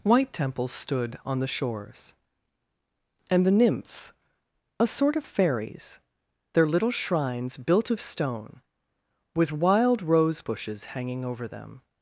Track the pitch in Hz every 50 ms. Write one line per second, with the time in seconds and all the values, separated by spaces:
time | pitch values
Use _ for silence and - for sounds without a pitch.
0 | _ 196 226 262 269 - - - 147 135 131 - 127 127 - - - - 139 127
1 | 120 117 120 - _ 135 135 131 131 127 - - 143 123 113 104 101 104 - -
2 | - - _ _ _ _ _ _ _ _ _ _ _ _ _ _ _ _ _ _
3 | _ _ _ _ _ - 185 180 185 185 196 214 240 220 131 - - - - -
4 | - - _ _ _ _ _ _ _ _ _ _ _ _ _ _ 233 226 - -
5 | 277 285 294 311 277 - - - 190 160 131 110 107 107 - - - - - _
6 | _ _ _ _ _ _ _ _ _ _ _ 165 160 151 156 175 220 240 240 -
7 | - - 180 160 143 127 123 120 123 127 - - 123 - 170 208 226 - 233 202
8 | - - - - 156 135 120 110 110 113 - - _ _ _ _ _ _ _ _
9 | _ _ _ _ _ _ _ 165 165 139 151 147 165 180 196 214 240 247 247 226
10 | 185 156 165 160 160 160 160 - - - 110 - - 110 107 104 - - - 131
11 | 123 127 127 127 127 127 123 113 120 110 107 110 110 107 113 131 _ _ _ _